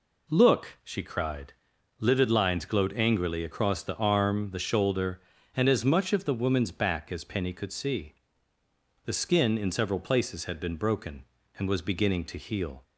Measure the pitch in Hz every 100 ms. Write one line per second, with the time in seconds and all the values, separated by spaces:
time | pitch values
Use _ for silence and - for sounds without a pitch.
0 | _ _ _ 160 233 139 - - - -
1 | 90 - 80 73 71 _ _ _ _ _
2 | 113 131 120 110 95 90 - 104 95 117
3 | 113 107 87 82 82 - 104 95 - 90
4 | 107 101 101 104 104 90 - 110 98 95
5 | 92 90 _ _ _ - 131 123 117 165
6 | 196 196 - 117 127 131 104 - 101 78
7 | - 85 - 101 92 90 98 - 139 120
8 | 76 _ _ _ _ _ _ _ _ _
9 | - - - 175 120 110 98 87 104 95
10 | - 131 - 85 - 80 85 82 107 107
11 | - 69 - _ _ - 98 95 85 87
12 | 101 90 80 - - 104 82 67 _